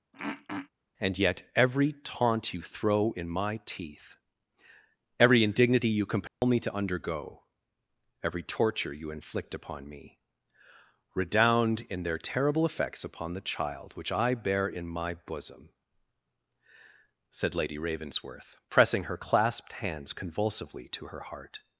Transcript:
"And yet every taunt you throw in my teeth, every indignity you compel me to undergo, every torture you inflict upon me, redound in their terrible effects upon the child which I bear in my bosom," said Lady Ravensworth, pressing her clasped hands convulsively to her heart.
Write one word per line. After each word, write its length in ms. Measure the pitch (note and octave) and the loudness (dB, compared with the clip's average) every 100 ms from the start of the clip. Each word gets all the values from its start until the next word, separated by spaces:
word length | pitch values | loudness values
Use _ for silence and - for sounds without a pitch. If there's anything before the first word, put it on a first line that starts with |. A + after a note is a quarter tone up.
| _ - G#3 C4+ - - - _ _ _ | _ -8 -8 -8 -8 -10 -10 _ _ _
"And 180 | G2 F2+ | -2 2
yet 240 | F#2 F2+ - | 2 0 -2
every 380 | - B2+ C3 D3 | 2 2 4 0
taunt 640 | C#3+ - - A#2+ A2+ - | -2 -14 0 2 2 -2
you 80 | F2 | -8
throw 500 | E2 - G#2+ G#2 A2 | -10 -2 2 4 2
in 160 | F2+ E2+ | -2 -4
my 320 | F2 G2+ A2 - | -2 -2 -4 -8
teeth, 500 | - D#2+ D2 - - _ _ _ _ - - _ _ _ - | -8 -10 -12 -20 -20 _ _ _ _ -20 -20 _ _ _ 6
every 240 | B2 B2 | 8 10
indignity 440 | G#2+ G2 B2 B2 A#2 | 6 4 4 4 2
you 180 | G#2+ G2 | 0 0
compel 400 | G2+ - _ B2 | -2 -4 _ 2
me 120 | A#2+ | 2
to 140 | - | 0
undergo, 720 | G2+ G2 F2+ - D#2 C2+ - _ _ _ _ _ _ _ _ | -2 -2 -2 -4 -6 -8 -16 _ _ _ _ _ _ _ _
every 200 | E2+ F2 | -4 -4
torture 520 | - - A2 G#2+ D#2 | -6 2 2 2 -6
you 160 | D2 D#2 | -6 -8
inflict 440 | D#2 - G#2 - | -8 -6 -6 -6
upon 340 | - - D2+ C#2+ | -10 -8 -10 -10
me, 320 | D2 - _ _ _ _ _ - - _ _ _ | -14 -18 _ _ _ _ _ -20 -20 _ _ _
redound 680 | F#2 F2+ G#2+ A#2 A#2 A2+ G#2+ - | -2 2 6 6 6 2 0 -4
in 120 | F#2 | -4
their 160 | E2+ E2 | -2 -4
terrible 460 | - B2+ C#3+ D3+ | -4 0 0 2
effects 400 | D#3+ - C2 - | 0 0 -4 -4
upon 300 | E2+ - E2 | -10 -8 -6
the 60 | F2+ | -6
child 540 | - - D2+ C#2 - | -6 -4 -4 -6 -12
which 180 | - - | -10 -4
I 220 | F#2 A#2+ | 0 0
bear 320 | B2+ G2 G2 G2 | 0 0 0 0
in 220 | F2 E2+ | -4 -6
my 260 | E2+ E2+ | -4 -4
bosom," 560 | E2+ - D#2 - B1+ - _ _ _ _ _ _ _ _ _ _ - - _ _ _ _ | -6 -8 -8 -8 -12 -20 _ _ _ _ _ _ _ _ _ _ -20 -20 _ _ _ _
said 240 | - F2+ | -4 -2
Lady 240 | E2+ D2+ D2 | 0 -2 -4
Ravensworth, 800 | E2 D#2+ D#2 - - B1+ - - _ | -4 -4 -4 -6 -6 -16 -20 -20 _
pressing 340 | - A2+ G#2+ | 6 6 4
her 140 | F2 F2+ | -2 -8
clasped 560 | - A2 A2+ - - | 2 4 4 -2 -12
hands 380 | - G2+ D#2 C#2 | -8 -6 -6 -8
convulsively 760 | - F#2 D#2+ G#2+ - D2+ C#2 B1 | -8 -6 -2 -2 -2 -8 -12 -10
to 180 | - D#2 | -10 -8
her 120 | D2+ | -10
heart. 400 | - D2 C#2 - _ | -10 -12 -12 -18 _